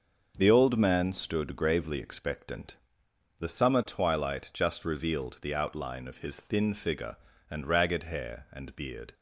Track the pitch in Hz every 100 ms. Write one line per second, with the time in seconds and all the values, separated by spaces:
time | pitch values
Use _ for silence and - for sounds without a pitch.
0 | _ _ _ - 98 120 131 117 101 90
1 | 92 95 - 80 76 82 78 85 78 71
2 | - - 71 69 - 57 - - _ _
3 | _ _ _ _ 82 - 123 131 - -
4 | 87 78 71 69 - - 85 - 85 76
5 | 82 76 64 - 73 73 76 76 67 65
6 | 64 - 73 - - 104 107 101 87 73
7 | 57 - - _ _ 76 69 85 87 85
8 | 82 80 58 58 - 67 65 - 67 58
9 | 58 _